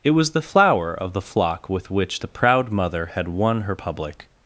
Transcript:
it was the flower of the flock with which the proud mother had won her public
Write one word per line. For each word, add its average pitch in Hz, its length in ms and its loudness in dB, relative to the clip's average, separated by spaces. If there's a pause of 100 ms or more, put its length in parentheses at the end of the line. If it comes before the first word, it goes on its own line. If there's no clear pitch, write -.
it 147 80 4
was 156 200 4
the 160 100 0
flower 127 520 2
of 92 200 -6
the 98 80 -2
flock 85 480 -2
with 92 220 -4
which 95 300 -2
the - 80 -8
proud 123 440 2
mother 85 360 -2
had 87 200 -4
won 107 340 0
her 98 140 -4
public 80 560 -8 (160)